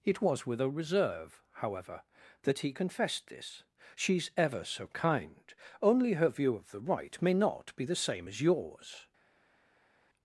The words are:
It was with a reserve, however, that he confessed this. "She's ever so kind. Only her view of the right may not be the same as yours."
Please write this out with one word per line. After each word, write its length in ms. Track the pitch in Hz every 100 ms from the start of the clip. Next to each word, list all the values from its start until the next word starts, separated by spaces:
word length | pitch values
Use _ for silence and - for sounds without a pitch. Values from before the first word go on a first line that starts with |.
It 180 | - 185
was 260 | 190 127 127
with 120 | 117
a 100 | 135
reserve, 720 | 143 156 196 139 82 80 - _
however, 480 | - 113 92 92 82 _ _ - _
that 180 | - 139
he 140 | 147
confessed 560 | 131 185 - 208 - -
this. 360 | - - - _ _ - -
"She's 340 | - 180 - -
ever 260 | 156 113
so 240 | - - 95
kind. 680 | - 170 139 80 - - - - -
Only 320 | 208 254 247
her 160 | 165 160
view 260 | 120 135 107
of 160 | -
the 80 | 101
right 420 | 131 170 143 -
may 120 | 175
not 420 | 185 202 - - -
be 80 |
the 140 | 127 175
same 340 | - 98 87
as 140 | 104
yours." 680 | 156 160 80 73 - - - _ _ _ _ _ _ _ _ _ _ _